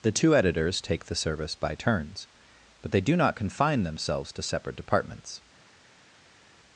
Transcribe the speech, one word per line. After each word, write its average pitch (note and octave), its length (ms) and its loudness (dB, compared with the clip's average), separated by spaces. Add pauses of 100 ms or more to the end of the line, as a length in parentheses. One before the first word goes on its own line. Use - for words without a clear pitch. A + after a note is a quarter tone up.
The A2 100 2
two D#3 240 4
editors F2 460 2
take - 240 -4
the F2 100 -6
service D#2 380 -4
by D#2 220 -4
turns, F#2 520 -2 (540)
but - 100 -6
they G2+ 100 4
do B2 140 2
not D3+ 200 2
confine A#2 480 0
themselves D#2 480 -4
to - 100 -10
separate - 340 -6
departments. - 680 -4 (1300)